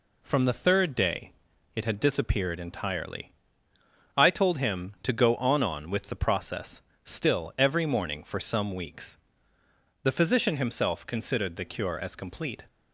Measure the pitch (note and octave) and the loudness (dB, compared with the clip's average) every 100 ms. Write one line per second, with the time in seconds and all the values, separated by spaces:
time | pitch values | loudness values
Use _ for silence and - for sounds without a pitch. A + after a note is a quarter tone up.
0 | _ _ - C#3 B2+ A#2+ F3+ F#3+ F3+ B2 | _ _ 0 2 2 2 4 4 2 2
1 | F#2 - - _ _ _ _ - A2+ G#2+ | 0 0 -12 _ _ _ _ -4 -4 2
2 | C#3+ - B2 - F#2 E2+ F2 - G2 F2+ | 2 2 0 0 0 -4 -8 -6 -4 -4
3 | - G1+ - _ _ _ _ _ _ _ | -6 -10 -14 _ _ _ _ _ _ _
4 | _ - D#3 - F#3+ D#3+ B2 F#2 F#2 - | _ 4 4 6 2 2 0 -2 -6 -4
5 | - A2+ A#2+ - B2+ D3 G#2+ D2+ D#2 G2 | -4 4 4 4 2 2 2 -2 -4 -4
6 | - G2 - G2 - E2+ - - _ _ | -4 -2 0 0 -2 -6 -8 -12 _ _
7 | - - E3 G2+ E2 - C3+ D#3+ D#3+ A#2+ | -6 0 2 0 -2 2 2 2 0 0
8 | E2 D2+ - F#2+ - A2 G#2 F#2 E2 - | -2 -6 -6 -4 -2 -2 -2 -4 -8 -10
9 | - - _ _ _ _ _ _ _ _ | -16 -18 _ _ _ _ _ _ _ _
10 | C3 - E3+ A#3+ - C#3+ B2 - G2+ E2+ | -2 2 2 2 2 0 -2 0 0 -2
11 | - A#2 - A#2+ G2 E2+ F2+ - F#2+ D#2+ | -4 -4 -2 -2 -2 -4 -8 -4 -4 -2
12 | F2+ - F#2 - D3+ A2 - _ _ | -6 -6 -8 -6 -8 -8 -14 _ _